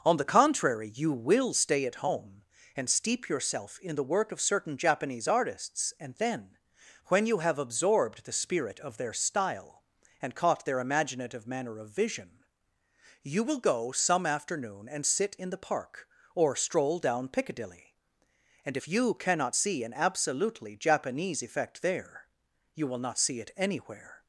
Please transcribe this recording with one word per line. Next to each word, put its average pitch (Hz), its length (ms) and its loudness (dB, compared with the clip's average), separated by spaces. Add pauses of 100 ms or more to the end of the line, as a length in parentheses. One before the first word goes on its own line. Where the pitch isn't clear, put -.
On 165 140 6
the 139 80 0
contrary, 156 640 4
you 139 220 0
will 175 420 2
stay 143 320 2
at 120 160 -6
home 110 420 -4 (320)
and 131 140 -4
steep - 400 0
yourself 127 520 -4
in 165 140 -4
the 135 140 0
work 208 220 2
of 180 100 -6
certain 170 360 0
Japanese 143 500 0
artists, 185 720 -2
and 131 160 -10
then, 175 420 -4 (500)
when 208 200 4
you 226 120 2
have 156 200 0
absorbed 143 680 2
the - 60 -12
spirit 135 480 -2
of 127 180 -10
their 117 160 -4
style, 120 680 -2 (380)
and 127 140 -6
caught 170 300 4
their 131 140 0
imaginative 127 680 -2
manner 123 320 -6
of 107 120 -14
vision, 107 500 -4 (840)
you 156 220 -2
will 277 160 0
go 127 320 2
some 180 340 2
afternoon 127 640 -4
and 147 160 -6
sit - 320 0
in 185 120 -8
the 185 80 -4
Park - 500 -8 (260)
or 151 220 4
stroll 160 420 2
down 127 300 0
Piccadilly, 117 680 -6 (720)
and 135 120 -4
if 135 120 -4
you 214 280 2
cannot 156 420 2
see 165 300 0
an 117 100 -8
absolutely 151 840 -2
Japanese 151 680 0
effect - 400 -6
there, 175 420 -4 (500)
you 151 120 -2
will 127 120 -4
not 123 200 -4
see 127 200 0
it 107 160 -12
anywhere. 165 720 -6